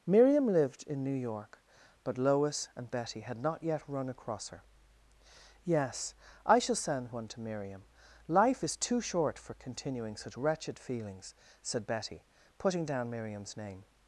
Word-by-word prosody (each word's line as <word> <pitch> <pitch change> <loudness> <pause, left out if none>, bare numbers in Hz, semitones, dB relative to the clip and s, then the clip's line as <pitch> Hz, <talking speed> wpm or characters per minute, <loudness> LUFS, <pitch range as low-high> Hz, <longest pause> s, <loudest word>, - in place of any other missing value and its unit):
Miriam 255 +8 +9
lived 160 - +3
in 140 -3 -5
New 135 +1 -1
York, 115 -5 -6 0.4
but - - -3
Lois 140 +3 +3
and 120 -1 -10
Betty 115 -3 -4
had 125 +2 -8
not 155 +6 -2
yet 155 -3 -2
run 135 -2 -4
across 125 - -7
her.'' - - -17 1.0
Yes, 150 -8 +1 0.3
I 215 +3 +10
shall 245 -1 +2
send 135 - -1
one 115 -3 -7
to 115 - -11
Miriam. 100 -3 -8 0.4
Life 225 +10 +6
is - - 0
too 245 -1 +2
short 180 -6 0
for - - -13
continuing 120 -4 -7
such - - -11
wretched 155 +5 -1
feelings," 105 -7 -8 0.3
said - - -2
Betty, - - -5 0.3
putting 180 -4 +1
down 125 -5 -2
Miriam's 105 -3 -8
name. 100 -2 -11
130 Hz, 160 wpm, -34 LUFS, 115-160 Hz, 1.0 s, I